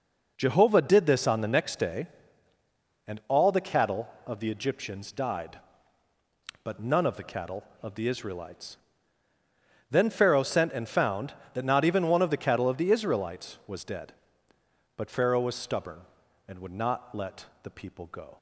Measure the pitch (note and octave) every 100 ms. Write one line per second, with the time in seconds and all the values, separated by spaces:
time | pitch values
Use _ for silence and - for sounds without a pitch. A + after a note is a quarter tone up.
0 | _ _ _ - C3 C#3 A3 G#3 C#3 G3+
1 | D#3 C3 C3+ A2+ G#2+ C3+ - - F2+ F2+
2 | F3 - _ _ _ _ _ _ _ _
3 | - G#2+ - C#3 F#3 F#3 F#3 D3 G#2+ G2
4 | A#2 - - G#2+ A2 G#2 C3+ - - G2
5 | G2+ - B2+ F#2 D#2+ - _ _ _ _
6 | _ _ _ _ - _ A2 G2+ A2 D#3
7 | D#3+ G2+ - G2 E2+ F#2+ - _ A2 G2+
8 | A#2 B2 G#2+ F2 E2+ F2+ - - _ _
9 | _ _ _ _ _ _ _ _ _ D3
10 | A3 - G3 C#3+ C3+ E3+ D#3+ C3 A2+ -
11 | B2+ G2 C#3 - - - C3+ C#3 D#3+ F#3
12 | E3 F3 F3+ D3 - A#2+ B2+ C3 F3+ A3
13 | G#3+ A2+ F2 F2+ - - - F#2+ - F#2
14 | D#2+ _ _ _ _ _ _ _ _ -
15 | G#2+ - B2 B2 B2 - - G#2+ F2+ E2
16 | F2+ _ _ _ - F#2 F#2 F#2 A#2 B2
17 | - G#2+ F#2+ - - _ - - F#2 -
18 | E2+ - D2 -